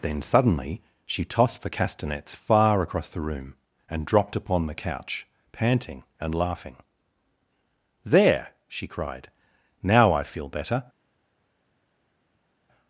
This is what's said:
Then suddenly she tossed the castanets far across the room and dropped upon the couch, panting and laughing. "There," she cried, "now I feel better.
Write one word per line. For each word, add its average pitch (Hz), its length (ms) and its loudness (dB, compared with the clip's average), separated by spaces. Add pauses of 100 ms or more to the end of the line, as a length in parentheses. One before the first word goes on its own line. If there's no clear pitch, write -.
Then 76 200 -4
suddenly 90 600 2 (240)
she - 180 -6
tossed - 400 0
the 98 60 -6
castanets - 680 -6
far 107 460 4
across 82 280 -4
the 87 120 -8
room 69 340 -6 (340)
and 80 160 -4
dropped 101 300 2
upon 90 320 0
the 76 80 -8
couch, - 520 -8 (240)
panting 113 520 -2 (160)
and 80 140 -4
laughing. 85 440 -4 (1300)
"There," 113 500 2 (140)
she - 200 -10
cried, 67 420 -10 (520)
"now 101 320 6
I 73 100 0
feel 71 260 -10
better. 92 340 -4 (2000)